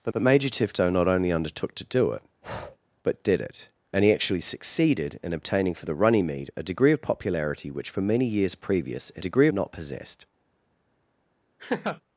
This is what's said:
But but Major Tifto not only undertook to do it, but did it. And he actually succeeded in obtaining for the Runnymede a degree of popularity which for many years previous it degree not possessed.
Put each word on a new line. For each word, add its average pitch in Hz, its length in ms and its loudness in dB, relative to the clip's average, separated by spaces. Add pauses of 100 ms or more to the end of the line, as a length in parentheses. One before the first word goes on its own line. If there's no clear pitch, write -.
But 113 100 -4
but 104 100 -2
Major 135 260 6
Tifto 95 420 0
not 90 160 4
only 92 240 2
undertook 82 440 -2
to - 100 -10
do 117 280 0
it, 52 100 -8 (800)
but - 220 -4
did 90 160 4
it. - 300 -12 (220)
And 98 120 2
he 104 80 8
actually - 280 0
succeeded - 840 -2
in 85 100 -6
obtaining 92 420 0
for - 120 -12
the 80 100 -4
Runnymede 82 600 2
a - 60 -8
degree 123 300 2
of 147 100 -2
popularity 76 720 -4
which 69 180 -8
for 98 120 -4
many 113 220 2
years 104 300 0
previous 67 600 -4
it - 80 -12
degree 123 340 2
not 98 200 -4
possessed. - 540 -12 (1900)